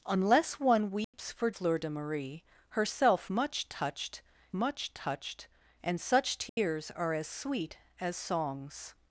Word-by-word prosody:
"Unless 215 - +5
one 230 -6 +5
weeps 210 +3 -5
for 235 -1 0
Fleur 175 -7 +1
de 160 0 -4
Marie, 150 0 -5 0.3
herself 215 -3 +4
much 260 +9 0
touched - - -4 0.3
much 250 +9 -1
touched, - - -5 0.4
"and 175 0 0
such 255 0 +3
tears 160 -9 -1
are 165 -1 -1
as 155 0 -2
sweet 265 - -4 0.2
as 175 -1 -2
songs. 145 -5 -4
185 Hz, 130 wpm, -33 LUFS, 160-235 Hz, 0.4 s, Unless